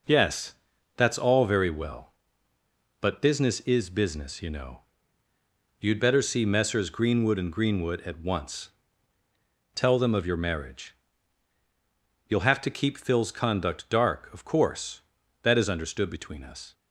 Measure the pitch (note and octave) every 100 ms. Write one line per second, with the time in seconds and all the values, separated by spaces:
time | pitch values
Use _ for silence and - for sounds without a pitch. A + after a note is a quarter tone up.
0 | - D3 F2+ - - _ _ _ _ -
1 | A#2+ - B2 C3 A2 G2+ F#2 D#2 D2+ -
2 | - _ _ _ _ _ _ _ _ _
3 | G2+ - C#3+ C#3 C3 - - B2 F#2 F#2
4 | G2+ D2+ C#2 - E2+ D2+ C2 B1 _ _
5 | _ _ _ _ _ _ _ _ G#2 G#2+
6 | B2 C3+ - B2 G#2+ G#2 G#2+ A2+ F2+ -
7 | A#2 A#2+ A2 G2 F2 D#2+ A2 G2+ E2+ F2+
8 | F#2 D#2+ E2+ F2 D2 - - _ _ _
9 | _ _ _ _ _ _ _ - B2+ B2+
10 | B2 G#2+ F2 E2+ E2+ D#2 C2+ - - _
11 | _ _ _ _ _ _ _ _ _ _
12 | _ _ _ G#2 A2+ C3+ C3+ - C#3+ -
13 | - A#2+ A2 - A#2+ G2+ F2 E2 - A2+
14 | A#2 D2 - - - D#3 G2 B1+ - -
15 | _ _ _ _ A#2+ A#2+ G2 E2+ D#2+ -
16 | F#2+ - - D2+ B1 - - _ _